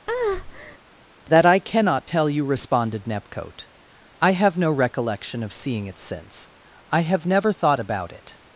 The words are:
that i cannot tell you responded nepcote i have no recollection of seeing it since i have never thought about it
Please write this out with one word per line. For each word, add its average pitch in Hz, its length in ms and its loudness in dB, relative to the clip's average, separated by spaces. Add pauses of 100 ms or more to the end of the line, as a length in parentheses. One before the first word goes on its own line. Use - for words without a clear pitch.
(1300)
that 165 160 8
i 180 120 6
cannot 190 480 0
tell 156 280 0
you 147 120 0
responded 117 600 -2
nepcote 101 640 -8 (540)
i 180 100 4
have 185 260 2
no 170 140 2
recollection 120 720 -2
of 104 100 -8
seeing 113 320 -6
it 92 140 -12
since - 500 -14 (420)
i 160 100 2
have 170 260 0
never 196 260 2
thought 147 260 2
about 98 320 -6
it - 260 -20 (180)